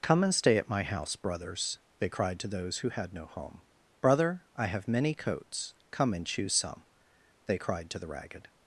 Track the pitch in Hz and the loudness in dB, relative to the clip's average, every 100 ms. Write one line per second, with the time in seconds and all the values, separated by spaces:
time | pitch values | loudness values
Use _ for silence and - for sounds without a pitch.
0 | - 175 190 175 131 107 - 101 95 95 | 6 6 6 4 6 6 4 -2 0 -4
1 | 78 - 98 87 87 87 - - _ _ | -4 -6 -4 -4 -8 -6 -6 -8 _ _
2 | 95 - 95 90 107 98 90 - 123 - | -4 0 -2 0 -4 -4 -4 -4 -4 -4
3 | 90 90 80 - 64 - _ _ _ _ | -6 -8 -10 -10 -12 -14 _ _ _ _
4 | 131 139 165 180 _ - 104 98 101 117 | 6 6 4 0 _ -4 -2 -2 0 2
5 | 151 151 - 80 - - - _ _ - | 2 0 -4 -4 -6 -10 -10 _ _ 0
6 | 131 87 82 - 98 - 87 - - _ | 2 2 -4 -4 0 0 -2 -10 -18 _
7 | _ _ _ _ - 95 - 87 85 95 | _ _ _ _ -2 0 0 -4 -6 -10
8 | 85 71 - - - _ | -8 -10 -10 -16 -18 _